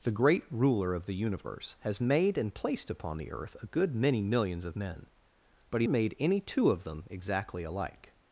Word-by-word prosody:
The 120 - +1
Great 135 - +5
Ruler 115 -8 +3
of 85 0 -6
the 100 - -4
universe 100 0 -4
has 105 0 -2
made 155 +11 +4
and 105 -3 -1
placed 105 - -3
upon 80 - -6
the 80 - -8
earth - - -9
a 110 - -10
good 165 - +1
many 120 -1 +3
millions 100 -5 +1
of 85 - -7
men, 100 -4 -7 0.6
but 115 -1 0
He 115 - +4
made 115 -4 +2
any 185 +8 +3
two 245 +6 +3
of 90 - -3
them 80 0 -9
exactly 95 -1 -4
alike. 80 -1 -7
105 Hz, 200 wpm, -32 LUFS, 90-130 Hz, 0.6 s, Great